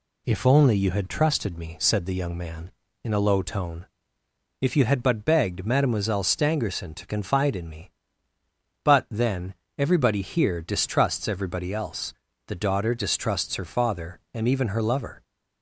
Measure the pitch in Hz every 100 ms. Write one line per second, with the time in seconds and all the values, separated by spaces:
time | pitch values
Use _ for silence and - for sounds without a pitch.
0 | _ _ - 110 127 143 143 101 95 92
1 | 90 - 156 - 101 85 82 82 - 104
2 | 87 92 87 87 85 82 87 _ _ _
3 | 113 104 101 98 92 101 90 82 87 _
4 | _ _ _ _ _ _ 131 147 117 135
5 | 127 110 123 160 101 90 95 135 139 107
6 | 101 101 95 - 147 160 107 - 90 78
7 | - 107 101 135 143 104 82 80 82 _
8 | _ _ _ _ _ _ _ _ - 139
9 | - 107 120 90 92 - _ - 143 180
10 | 123 104 92 - 123 85 82 101 - -
11 | 104 - - 95 95 90 90 104 95 -
12 | - _ _ _ - 90 101 98 110 120
13 | 98 - 113 98 - - 90 - 120 92
14 | 82 - _ 113 113 135 117 107 110 135
15 | 107 - _ _ _ _